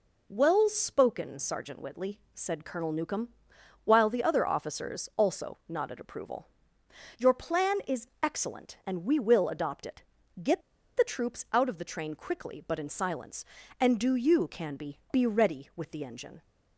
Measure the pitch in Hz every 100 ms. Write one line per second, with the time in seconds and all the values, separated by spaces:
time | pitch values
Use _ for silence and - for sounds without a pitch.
0 | _ _ _ 202 285 392 427 415 - -
1 | 254 - 156 131 - - - - 135 143
2 | 190 208 _ - - 156 - 175 165 156
3 | 165 202 240 _ _ - - _ - 220
4 | 220 240 302 311 - 147 - - - -
5 | - - 208 - - - - 165 139 127
6 | - - 90 - - _ _ _ _ -
7 | - - 254 247 - 339 381 403 - 254
8 | - _ 302 - 143 104 - - - 185
9 | 180 302 208 226 175 165 160 - - -
10 | _ _ _ - 175 370 _ _ _ -
11 | 466 - 240 - - 233 254 165 - -
12 | 156 151 - 349 - 156 - 156 147 -
13 | 185 156 - - - - - - 247 226
14 | 247 254 254 339 160 - 160 139 147 -
15 | _ 262 240 208 208 135 - - 151 151
16 | 131 120 123 147 _ _ _